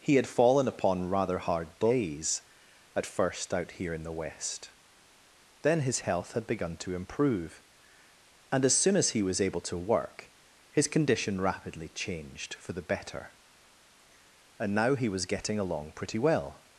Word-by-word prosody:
He 150 -3 +5
had 125 -2 +6
fallen 125 +3 +5
upon 90 -1 0
rather 95 -2 +1
hard 80 -2 -3
days 95 - +1 0.5
at - - 0
first - - -2
out - - -2
here 85 -3 -5
in 80 - -7
the 80 0 -8
West; 80 -3 -6 0.9
then 155 +2 +4
his 130 -3 +1
health 90 +2 -2
had 115 -2 -4
begun 85 -8 -3
to 90 +2 -6
improve; 95 - -1 0.9
and 135 0 +3
as 130 -1 +8
soon 190 +9 +6
as 165 - +5
he 115 - +1
was 95 -1 +1
able 95 -3 0
to 90 - -5
work 85 - -2 0.4
his 150 -1 +4
condition 135 -10 +2
rapidly 95 -1 -3
changed 70 -4 -7
for - - -11
the - - -7
better; - - -6 1.2
and 100 - -2
now 115 +6 +4
he 125 -5 0
was 95 -2 -1
getting 105 +2 -2
along 80 -5 -4
pretty - - -6
well. - - +1
100 Hz, 160 wpm, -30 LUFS, 85-130 Hz, 1.2 s, as